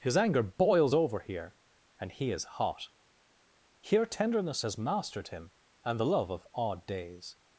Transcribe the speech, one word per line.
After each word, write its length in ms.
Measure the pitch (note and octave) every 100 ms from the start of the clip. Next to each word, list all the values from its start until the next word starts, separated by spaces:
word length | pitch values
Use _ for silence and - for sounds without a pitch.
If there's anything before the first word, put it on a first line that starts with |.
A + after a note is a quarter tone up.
His 160 | C3 C#3+
anger 240 | A3+ C3+
boils 540 | G#2 - F#3 F3+ C#3+
over 260 | D3 D#3 G#2
here, 360 | - F2+ E2 _ _ _ _ _
and 100 | G2
he 200 | - C3
is 240 | E2+ -
hot. 320 | - - - - _ _ _ _ _ _ _ _ _
Here 240 | - G#3
tenderness 580 | A3+ - A3 A3+ F3 -
has 160 | A2+ G2
mastered 520 | A#2 G3+ - G#2 F2
him 220 | F2 E2 _ _ _
and 160 | A#2+ A#2
the 60 |
love 260 | A#2 F#3 F2+
of 160 | F2+ -
odd 320 | - A2+ F2+
days. 520 | - F#2+ F2 F2+ - - _